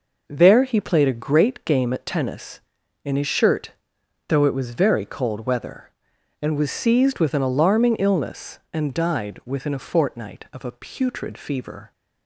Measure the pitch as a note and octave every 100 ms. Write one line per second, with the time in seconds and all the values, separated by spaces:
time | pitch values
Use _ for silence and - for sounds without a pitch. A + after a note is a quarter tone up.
0 | _ _ _ C#3+ F3+ A3+ C4 G#3+ - E3
1 | C#3 A#2 - D3+ A3+ - - C3+ B2 B2+
2 | - F3 B2 D2 - - _ _ _ _
3 | C#3+ C#3 C#3+ - G#3 C#3 - _ _ _
4 | _ _ - D3+ D3 C3 A#2+ A#2+ G#3 B2
5 | - - B2 G#2 A#2 B2 - - - _
6 | _ _ _ _ D3+ D3 D3 - A#3 A#3+
7 | C4+ - D3+ C#3+ C3 B2+ E3+ A3 A#3+ A#3
8 | G3+ F#3 A2+ - - - _ D#3+ D3 C3
9 | E3+ C#3+ G#2 G2 - C3+ D3 C#3 - E3+
10 | C#3+ - G#2 - - - B2 - - -
11 | B3+ - - - - C3+ G#2 F2 G#2+ _
12 | _ _